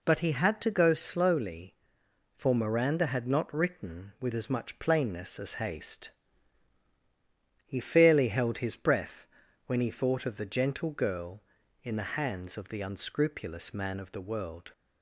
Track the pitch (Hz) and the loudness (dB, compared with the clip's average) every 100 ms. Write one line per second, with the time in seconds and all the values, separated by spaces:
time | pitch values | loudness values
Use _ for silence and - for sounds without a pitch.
0 | - 156 170 131 185 214 226 196 165 160 | 2 2 2 2 2 2 0 6 6 4
1 | - 170 180 165 101 82 92 _ _ _ | -2 2 4 4 0 -8 -14 _ _ _
2 | _ _ _ _ 135 123 107 113 127 160 | _ _ _ _ 0 2 2 0 0 0
3 | 156 131 120 139 - 151 175 - 90 82 | 0 -2 0 0 0 -2 -2 -2 -12 -10
4 | 101 - 123 113 104 127 - - - 160 | -14 -6 -4 -4 -2 -4 -4 -6 0 2
5 | 123 87 90 - 101 - 110 78 - - | 0 -4 -8 -8 -8 -4 -4 -6 -10 -12
6 | - _ _ _ _ _ _ _ _ _ | -14 _ _ _ _ _ _ _ _ _
7 | _ _ _ _ _ _ _ 131 - 165 | _ _ _ _ _ _ _ -8 4 8
8 | 165 151 123 113 120 113 117 - 160 123 | 10 8 4 2 0 -2 -4 0 2 2
9 | 82 - - _ _ _ - 123 120 - | 0 -16 -20 _ _ _ -4 0 0 0
10 | 131 131 127 101 101 127 135 135 160 147 | -2 0 -4 -6 -4 0 0 -2 -6 -2
11 | 117 90 87 98 _ _ _ _ 120 107 | -2 -2 -8 -12 _ _ _ _ -6 -4
12 | 98 - 143 92 90 - 95 107 98 98 | -4 -4 -4 -4 -8 -10 -8 -6 -6 -6
13 | - - 151 - 92 82 - 104 95 95 | -6 0 -2 -2 -10 -8 -8 -4 -4 -6
14 | 95 104 95 110 87 82 - _ _ _ | -8 -10 -6 -6 -6 -10 -18 _ _ _